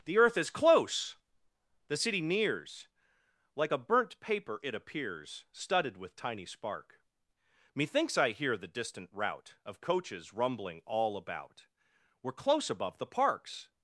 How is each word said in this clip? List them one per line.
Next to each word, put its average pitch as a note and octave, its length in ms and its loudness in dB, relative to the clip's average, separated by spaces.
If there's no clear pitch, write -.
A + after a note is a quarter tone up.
The F3 120 2
earth A3+ 180 8
is E3 140 2
close! - 680 6
the D3 100 -2
City G3+ 240 0
nears D#3+ 680 -2
Like D#3 180 0
a D3 60 2
burnt A#3 420 0
paper G3+ 440 -4
it B2+ 100 -4
appears, G2 760 -8
Studded C#3+ 460 0
with F#2 180 -12
tiny A2 300 -6
spark! - 560 -10
Methinks A3 420 0
I C3+ 140 4
hear B2+ 240 -2
the F#2 120 -12
distant G#2+ 440 -10
rout F#2+ 440 -4
Of G2+ 160 -14
coaches A2+ 520 -4
rumbling G#2 520 -2
all A2 320 0
about E2+ 500 -10
We're B2+ 100 -6
close C#4+ 380 0
above - 280 -4
the B2+ 80 -6
Parks! - 640 -2